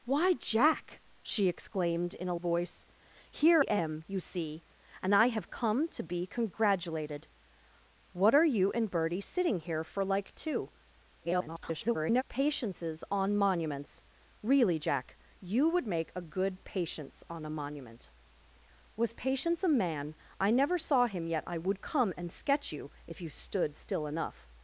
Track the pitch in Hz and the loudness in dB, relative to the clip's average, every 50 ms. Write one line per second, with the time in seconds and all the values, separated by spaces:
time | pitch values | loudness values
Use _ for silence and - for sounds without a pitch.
0 | _ 233 269 294 339 381 339 233 - - - 214 254 320 311 - - - - - | _ 0 0 2 4 2 2 2 0 0 2 4 4 4 2 0 -6 -16 -20 -20
1 | _ - - - - - - - 202 180 175 - - - - 196 180 170 170 170 | _ -20 -20 -16 -8 -6 0 2 2 2 2 -2 -10 -6 -2 0 0 2 2 0
2 | 175 175 - - 185 180 175 170 170 175 170 170 175 - - - - _ - _ | 0 -2 -4 -4 -4 -2 -2 0 0 2 2 2 0 -2 -6 -12 -12 _ -20 _
3 | - - - - - - - - 285 330 349 320 285 - 208 202 165 156 156 156 | -20 -20 -20 -20 -20 -18 -2 4 6 6 6 6 4 4 2 0 0 -2 -4 -6
4 | 165 - 190 190 - - - 180 165 151 151 170 _ _ - _ - - - - | -6 -4 -4 -2 -2 -2 -2 -2 -4 -4 -6 -10 _ _ -20 _ -20 -20 -12 -4
5 | - 185 202 196 226 254 226 220 170 - - - 247 220 214 254 320 330 - - | 0 2 4 4 4 4 2 -2 -6 -6 -6 -2 0 0 2 0 0 -2 -4 -8
6 | 190 - 180 170 180 - - 240 233 196 - - 220 208 196 185 - 175 160 156 | -6 -4 -4 -4 -4 -4 -2 -2 -2 -2 0 0 2 2 2 2 0 -4 -4 -4
7 | 156 147 147 147 - - _ _ _ _ _ _ _ _ - _ _ _ _ _ | -4 -4 -6 -8 -8 -14 _ _ _ _ _ _ _ _ -20 _ _ _ _ _
8 | _ _ - 175 190 214 247 294 339 320 247 208 185 196 - 233 226 196 - 165 | _ _ -2 4 4 6 6 6 4 4 4 4 2 2 2 0 -2 0 2 0
9 | 160 165 170 196 196 - - 349 349 349 220 170 - 180 160 156 160 - - 202 | 0 2 0 -4 -6 -4 -2 0 2 2 0 0 -2 -2 -4 -4 -4 -4 -4 -2
10 | 196 190 190 202 196 - - - - - 302 196 131 - _ _ _ _ _ _ | 0 0 0 -2 -2 -4 -10 -6 -4 -2 -2 -2 -4 -6 _ _ _ _ _ _
11 | _ _ _ _ _ 170 180 180 175 143 165 - - - 160 - - 220 226 160 | _ _ _ _ _ 0 0 0 -2 -2 -10 -10 -6 -6 -6 -2 0 0 0 0
12 | 156 165 226 247 262 _ - 254 277 302 285 - 247 208 180 - 175 165 156 160 | 2 2 2 0 0 _ -2 0 0 0 0 0 -4 -4 -4 -4 -4 -4 -4 -6
13 | - - 202 196 190 196 208 202 202 196 185 170 160 156 147 139 143 - - - | -4 -2 0 0 2 2 2 2 2 2 2 2 0 -2 -4 -4 -6 -8 -12 -12
14 | - - _ _ - - - - - 214 277 277 247 185 165 156 - 165 143 131 | -12 -18 _ _ -20 -20 -20 -8 0 2 4 4 6 4 2 0 0 0 -2 -2
15 | - - - - - - - - - 175 196 247 294 330 330 359 269 226 180 165 | -4 -8 -20 -20 -20 -20 -20 -16 -8 -2 0 2 2 4 2 0 0 0 0 -2
16 | 165 - - 185 175 156 - 185 190 196 185 - - - - 190 175 - - - | -2 -2 -6 -10 -10 -6 -2 0 0 0 -2 -6 -14 -6 -4 -2 -2 -2 -4 -8
17 | 143 131 - - - - 170 165 156 151 151 156 143 143 147 147 131 117 117 120 | -8 -10 -10 -14 -12 -10 -10 -8 -6 -4 -4 -4 -4 -4 -6 -8 -10 -12 -14 -16
18 | - - - - - _ _ - - - - - - - - - - - _ - | -18 -20 -20 -20 -20 _ _ -20 -20 -20 -20 -20 -20 -20 -20 -20 -20 -16 _ -2
19 | 233 226 - - - 262 269 262 - 339 339 - - 339 302 240 190 170 160 147 | -2 -2 -2 -2 0 0 0 2 2 0 0 2 2 4 4 4 4 2 0 -2
20 | 143 151 160 - - - - - 185 208 233 247 277 285 359 339 - - 294 254 | -4 -6 -8 -12 -20 -20 -4 0 2 4 4 4 4 2 2 -2 0 2 4 4
21 | 247 226 196 180 165 165 165 156 - - 175 165 165 185 202 - - - - 294 | 4 2 0 -4 -2 0 -2 -2 -2 -4 -6 -2 0 -2 -2 -2 -4 -2 0 2
22 | 233 196 - - 175 170 - - - - 277 302 - - 156 143 120 - - - | 2 2 0 -2 -6 -6 -6 -6 0 0 0 0 0 -6 -8 -8 -8 -10 -14 -18
23 | - - 160 - 175 160 - - - - - 190 170 151 143 - - - 202 165 | -14 -14 -10 -8 -8 -8 -8 -8 -10 -4 0 0 0 0 -2 -6 -6 -4 -2 -2
24 | 151 147 147 165 156 107 - - - - - - | -2 -2 -2 -2 -4 -4 -6 -12 -20 -20 -20 -20